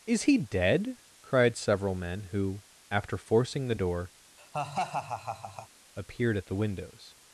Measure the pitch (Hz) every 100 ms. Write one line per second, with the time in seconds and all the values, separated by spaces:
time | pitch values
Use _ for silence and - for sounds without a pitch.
0 | - 233 - 269 131 95 90 147 226 247
1 | - - - 131 120 117 - 101 98 92
2 | 87 95 95 101 98 98 - _ _ 101
3 | - - - 113 127 147 127 104 92 87
4 | 90 - - - - 151 143 165 165 147
5 | - 120 - 110 - - 107 - - -
6 | - - 120 101 - 95 110 92 90 -
7 | - - _